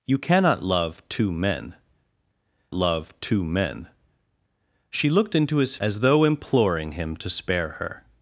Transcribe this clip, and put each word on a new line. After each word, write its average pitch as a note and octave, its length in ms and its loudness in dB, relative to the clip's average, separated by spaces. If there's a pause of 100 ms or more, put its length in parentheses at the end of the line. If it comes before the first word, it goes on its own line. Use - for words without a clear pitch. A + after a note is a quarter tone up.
"You C3 120 2
cannot D#3+ 480 2
love F2 460 0
two G#2 220 0
men D#2+ 440 -4 (1000)
love E2+ 480 -2
two G2+ 220 0
men." E2 440 -2 (1000)
She - 200 -2
looked G3 240 0
into D3+ 220 2
his C3+ 220 0
as G#2 220 -2
though D3 240 4
imploring G2 680 0
him D#2+ 240 -6
to - 120 -10
spare F2 400 -4 (100)
her. - 260 -10 (160)